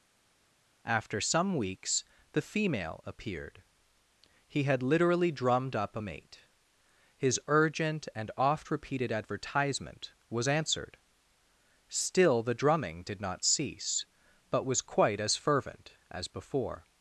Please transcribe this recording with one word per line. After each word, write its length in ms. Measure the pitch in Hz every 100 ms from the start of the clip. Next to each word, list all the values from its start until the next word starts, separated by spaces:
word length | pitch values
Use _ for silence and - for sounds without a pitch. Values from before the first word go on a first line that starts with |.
| _ _ _ _ _ _ _ _ -
After 340 | 113 - 107
some 380 | - 160 196 165
weeks 480 | 95 95 - - - _ _
the 80 | 156
female 640 | - 208 208 117 82 87
appeared; 600 | - - - 82 71 - _ _ _ _ _ _ _ _ _
he 160 | 147
had 180 | 139 131
literally 480 | 127 160 175 175 175
drummed 460 | 135 123 123 131 117
up 180 | 101
a 60 | 113
mate; 440 | 107 76 _ - _ _ _ _ _ _ _ _
his 220 | 131 - -
urgent 600 | 151 156 151 160 156 -
and 160 | - 107 -
oft 320 | 135 156 -
repeated 420 | 151 - 131 117
advertisement 1040 | 110 - 101 - 143 143 131 82 - - _ _
was 180 | 113 123
answered. 500 | 147 156 - - - _ _ _ _ _ _ _ _ _
Still 540 | - - - 180 120
the 100 | 113
drumming 480 | 117 139 160 95 82
did 180 | 92 98
not 240 | 98 90
cease, 640 | - - 123 - - - - _ _ _ _
but 160 | 131 131
was 160 | 123
quite 360 | - - 147 101
as 160 | 107
fervent 600 | - - 143 - - - _ _
as 160 | 90 90
before. 580 | - - 139 98 80 _ _